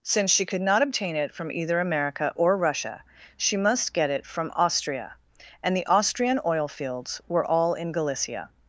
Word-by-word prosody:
Since 200 -4 +3
she 195 - +6
could 185 0 -4
not 195 +2 +4
obtain 220 - 0
it 150 -1 -2
from 165 -3 -8
either 170 +1 -1
America 150 -4 -1
or 180 +3 +3
Russia 175 - -2 0.3
she 210 - +2
must 210 +5 +1
get 155 -4 +1
it 140 - -3
from 165 -1 -5
Austria, 150 -7 0 0.5
and 185 +1 0
the 180 - -2
Austrian 245 +6 +3
oil 160 -3 0
fields 130 -3 -7
were 170 -1 +1
all 165 +1 +2
in 165 0 -6
Galicia. 150 -5 -3
170 Hz, 180 wpm, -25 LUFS, 150-195 Hz, 0.5 s, she